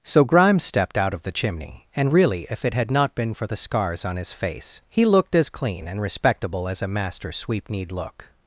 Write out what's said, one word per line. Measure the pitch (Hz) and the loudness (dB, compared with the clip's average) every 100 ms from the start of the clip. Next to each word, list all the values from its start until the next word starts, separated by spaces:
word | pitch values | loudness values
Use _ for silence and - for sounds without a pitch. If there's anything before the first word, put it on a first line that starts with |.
So | - 151 | 4 4
Grimes | 127 170 190 196 | 6 6 6 4
stepped | - - 92 107 | 2 0 0 0
out | 98 | -2
of | 85 | -2
the | 98 | -6
chimney, | - 110 82 76 - _ | -4 -4 -4 -12 -16 _
and | - 139 | -2 2
really, | 165 170 90 78 | 4 4 0 -6
if | 110 | -4
it | 127 | -2
had | 120 113 | -2 0
not | 135 143 | 0 0
been | - 113 | 0 -4
for | 110 107 | -4 -6
the | 107 | -4
scars | - - 92 85 | -2 -2 -2 -4
on | 95 90 | -4 -4
his | 90 | -6
face, | - 92 - - - _ | -4 -6 -6 -10 -12 _
he | - | 2
looked | 226 196 - | 6 4 4
as | 170 151 | 2 2
clean | - 123 90 85 | -2 -6 -4 -8
and | 98 | -4
respectable | 104 - 131 - 92 90 92 | -4 0 0 0 -4 -4 -4
as | 95 | -4
a | 98 | -4
master | 101 95 - - | -2 -4 -6 -8
sweep | - - 110 - | -8 -4 -6 -4
need | 104 87 | -8 -6
look. | 92 80 - - _ | -8 -8 -12 -20 _